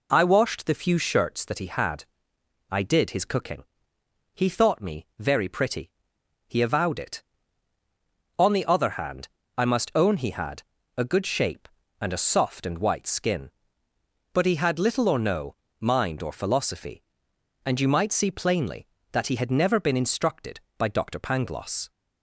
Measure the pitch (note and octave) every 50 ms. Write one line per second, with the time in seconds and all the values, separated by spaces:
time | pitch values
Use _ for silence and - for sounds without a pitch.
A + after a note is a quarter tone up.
0 | _ _ C3 D3+ F3+ F3+ F#3 G#3 A3+ - - - - - D3 - - F3 F3 E3
1 | - - - A#2+ F2+ D#2 _ - - - - - F#2+ F2+ - - A2+ F2 D2+ D2
2 | - _ _ _ _ _ _ _ _ _ _ _ _ _ F#2+ G2 G2+ - D#3+ E3
3 | A#2 - - G2 - _ - B2+ - - D#2+ C#2 - _ _ _ _ _ _ _
4 | _ _ _ _ _ _ _ - F#3 F#3+ - - A3+ A3 E3+ - G#2 F2 D#2 D#2+
5 | - _ _ - G#2+ C3 C#3+ A#2+ G2 F#2 - - C3+ B2 - - - _ _ _
6 | _ _ _ _ _ _ _ _ _ _ - A#2+ A#2+ A#2 C3+ D3 F3 F3 C3+ -
7 | C#2 - - - _ _ _ _ _ _ _ _ _ _ _ _ _ _ _ _
8 | _ _ _ _ _ _ _ - F3+ G3+ G3+ G3 - - F3 F3 C#3+ G#2+ - -
9 | E2 C#2+ C#2 C2 - - _ _ _ _ _ - B2 B2 B2 A#2 - - _ E3
10 | E3+ G#3 G#3+ D3+ B2 G#2 - - E2 D2 C#2 - - _ _ _ _ _ _ -
11 | B2 B2 - G3 F#3 - - - B2+ F2+ C#2+ - _ - _ _ _ _ _ _
12 | A2 F#2+ F#2 F2 - - - G3 C3 - - - - F#2 E2+ E2 G2 G#2 F2 C2+
13 | - - - - - A#2 G2+ D#2 C2+ C2+ _ _ _ _ _ _ _ _ _ _
14 | _ _ _ _ _ _ _ F3+ E3+ F#3 F3 C#3 E3+ E3+ E3 D3 F#3 A#3 - -
15 | A#3+ G3+ D3+ B2 A2 G#2 F#2 D#2 C#2+ C#2 - _ _ _ _ _ A2+ A#2 B2+ C3
16 | A2+ F2 D#2+ D2 F2 D2+ - - G2+ F#2+ A#2+ C#3 - - - - - C#2+ - -
17 | _ _ _ _ _ _ _ _ _ _ _ _ _ C3+ B2+ B2 C3+ C3+ C#3+ D#3
18 | G3+ G#3+ - - G#3 G3 F3+ - - F3+ F3+ F3 C3+ F2 A#1+ A1+ - _ _ _
19 | _ _ - A#2+ A2 - C3 G#2+ B2+ A#2 B2+ C#3 E3+ F#3+ A#3 G#3 - D3+ C3 B2+
20 | B2+ - - - - D#3+ - - - - - - _ _ _ _ A#2 A2 - -
21 | - - - - - - C3 C3 B2 - D#2 A1+ - - - - - - _ _
22 | _ _ _ _